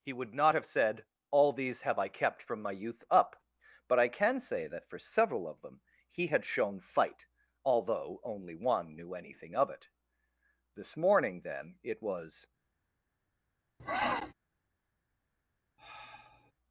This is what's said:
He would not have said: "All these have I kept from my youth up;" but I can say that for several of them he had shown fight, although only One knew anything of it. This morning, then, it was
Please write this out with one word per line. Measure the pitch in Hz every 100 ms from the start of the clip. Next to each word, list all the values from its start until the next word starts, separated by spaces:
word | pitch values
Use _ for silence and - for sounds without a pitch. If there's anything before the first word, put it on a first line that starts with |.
He | -
would | 123 120
not | 131 156
have | 156
said: | - 147 113 110 _ _ _
"All | 147 147
these | 123 131 117
have | 139 104
I | 98
kept | - 131 -
from | - 110
my | 104
youth | 98 113 117 -
up;" | 180 - - _ _ - - _
but | 123
I | 123
can | - 208 262
say | - 98 78
that | 82 _
for | 82
several | - - 220 120 80
of | 76
them | 69 67 _ _ _
he | - 175
had | 151
shown | - - 104 98
fight, | - - 107 - - _ _ _
although | 139 123 95 85 71 95
only | 123 104 90
One | 82 120 110 82
knew | 78 87
anything | 90 76 71 82 104
of | 139
it. | - - _ _ _ _ _ _ _ _
This | - 95
morning, | 151 175 202 123 90
then, | 85 69 78 -
it | 117 110
was | 107 92 80 - - _ _ _ _ _ _ _ _ _ _ _ _ _ - 719 831 1017 - - _ _ _ _ _ _ _ _ _ _ _ _ _ _ - - - - - _ _ _ _